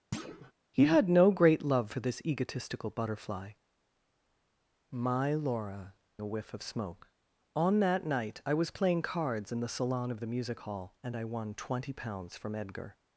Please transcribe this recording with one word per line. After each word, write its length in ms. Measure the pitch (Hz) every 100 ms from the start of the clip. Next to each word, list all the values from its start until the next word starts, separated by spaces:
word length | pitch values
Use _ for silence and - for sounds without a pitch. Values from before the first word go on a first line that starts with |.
| _ - - - - _ _
He 120 | - 294
had 200 | 320 190
no 240 | 175 190
great 320 | 185 165 156
love 260 | 147 131 113
for 140 | 131
this 220 | 120 -
egotistical 640 | 165 131 127 131 - - 110
butterfly. 640 | - 110 107 - 98 98 - _ _ _ _ _ _ _ _ _ _ _ _ _
"My 440 | 123 123 127 139
Laura," 580 | 151 143 117 104 98 95 _ _ -
a 60 | 104
whiff 260 | 107 -
of 100 | 104
smoke, 460 | - 123 95 90 - _ _ _ _
"on 280 | 151 175 208
that 260 | 190 185 156
night 340 | 135 110 -
I 80 | -
was 180 | 151 165
playing 320 | - 190 170
cards 480 | - 175 151 110 101
in 80 | 117
the 80 | 117
salon 460 | - 127 127 123
of 80 | 113
the 100 | 113
music 300 | 120 117 117
hall, 340 | - 101 92 _
and 140 | 123 113
I 80 |
won 300 | 113 117 110
twenty 360 | 104 - 123 123
pounds 460 | 131 117 98 87 -
from 180 | 107
Edgar. 400 | 107 101 95 101 - _